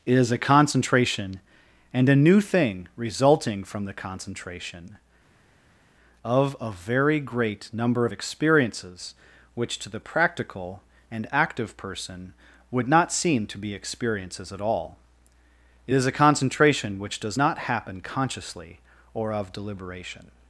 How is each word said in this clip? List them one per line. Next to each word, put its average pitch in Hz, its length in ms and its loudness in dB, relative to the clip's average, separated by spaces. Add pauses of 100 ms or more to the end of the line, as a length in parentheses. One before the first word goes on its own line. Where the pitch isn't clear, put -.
It 123 140 4
is 123 140 4
a 120 80 2
concentration, 123 1000 4 (520)
and 127 160 4
a 139 60 6
new 165 260 8
thing 110 540 0
resulting 117 680 2
from 101 220 -6
the 98 80 -10
concentration, 92 1040 -12 (1300)
of 135 380 2
a 113 100 -6
very 135 480 0
great 117 540 -4
number 120 320 0
of 107 80 -2
experiences 110 1040 -2 (400)
which 117 240 -6
to - 100 -14
the 107 120 -10
practical 98 840 -4 (300)
and 110 180 -6
active 139 460 -2
person 92 560 -12 (400)
would 120 160 0
not 165 240 4
seem 123 340 0
to 101 120 -12
be 101 140 -6
experiences 98 760 -6
at 98 100 -12
all; 90 380 -4 (880)
it 120 80 2
is 131 140 4
a 131 100 -2
concentration 143 800 4
which 101 220 -8
does 107 180 -4
not 143 240 0
happen 104 420 -6
consciously 90 800 -8 (340)
or 110 200 -4
of 101 180 -4
deliberation. 92 800 -12 (180)